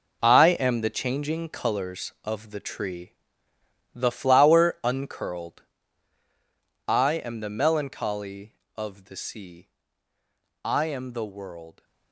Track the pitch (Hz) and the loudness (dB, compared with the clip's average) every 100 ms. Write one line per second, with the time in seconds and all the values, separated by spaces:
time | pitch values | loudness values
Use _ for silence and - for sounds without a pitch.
0 | _ _ 117 127 165 180 127 120 110 - | _ _ 6 8 8 4 0 0 -2 -2
1 | 127 135 147 160 165 - 120 104 92 92 | -4 -2 -4 -4 -6 -4 -2 -2 -4 -8
2 | - _ - 107 110 104 - - 101 87 | -12 _ -6 -6 -8 -10 -10 -6 -6 -6
3 | 90 _ _ _ _ _ _ _ _ 123 | -12 _ _ _ _ _ _ _ _ -2
4 | 123 - 135 131 147 165 170 - 120 135 | -2 0 4 6 8 8 4 0 -2 -2
5 | 139 - 98 87 85 - _ _ _ _ | -6 -8 -6 -6 -8 -14 _ _ _ _
6 | _ _ _ _ _ _ _ _ - 117 | _ _ _ _ _ _ _ _ 0 2
7 | 135 165 117 117 107 107 151 160 139 - | 4 0 -4 -6 -6 0 2 2 -2 -4
8 | 110 104 101 98 104 _ _ - 107 98 | -4 -2 -6 -10 -14 _ _ -8 -8 -8
9 | 92 98 - 110 92 85 _ _ _ _ | -16 -12 -12 -12 -14 -16 _ _ _ _
10 | _ _ _ _ _ _ 113 131 160 135 | _ _ _ _ _ _ -2 -2 -2 -4
11 | 131 117 107 98 95 85 82 _ _ _ | -6 -6 -6 -8 -10 -10 -14 _ _ _
12 | _ | _